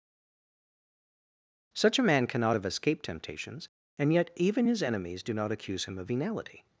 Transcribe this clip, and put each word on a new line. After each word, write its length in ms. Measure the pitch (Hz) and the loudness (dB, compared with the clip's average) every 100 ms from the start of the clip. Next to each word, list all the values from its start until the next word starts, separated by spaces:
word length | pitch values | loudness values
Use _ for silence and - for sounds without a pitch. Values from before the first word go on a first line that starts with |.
| _ _ _ _ _ _ _ _ _ _ _ _ _ _ _ _ _ | _ _ _ _ _ _ _ _ _ _ _ _ _ _ _ _ _
Such 240 | - 214 233 | 4 4 6
a 40 | |
man 240 | 233 143 120 | 4 4 2
cannot 300 | 120 113 | 2 2
have 100 | 110 | 2
escaped 400 | 95 - - 156 | 0 -2 -2 -2
temptations, 640 | - 80 - 76 - 120 - _ _ - | -6 -10 -10 -12 -12 -12 -16 _ _ -2
and 160 | 143 | 2
yet 180 | 170 170 | 4 2
even 320 | - 180 220 | 0 0 4
his 180 | 240 226 | 2 2
enemies 400 | 139 107 87 90 | 0 -2 -4 -8
do 100 | - | -4
not 160 | 107 107 | -2 -2
accuse 340 | 107 - 95 | -4 -4 -6
him 140 | - 95 | -6 -8
of 100 | 92 | -4
venality." 580 | 123 185 202 - - _ _ | -4 -4 -6 -10 -18 _ _